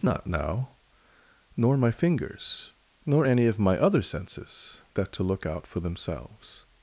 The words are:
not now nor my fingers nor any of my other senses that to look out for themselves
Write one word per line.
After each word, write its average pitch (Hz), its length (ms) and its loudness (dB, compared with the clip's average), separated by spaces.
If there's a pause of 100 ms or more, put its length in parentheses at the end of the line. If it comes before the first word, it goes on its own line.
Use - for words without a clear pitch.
not - 220 0
now 85 520 -4 (760)
nor 123 220 2
my 123 140 4
fingers - 800 -2 (320)
nor 143 220 4
any 123 220 4
of 104 120 2
my 95 180 4
other 170 240 4
senses - 840 -8 (100)
that 95 160 -2
to - 140 -4
look 92 200 -2
out 80 220 -6
for - 140 -6
themselves - 840 -8 (160)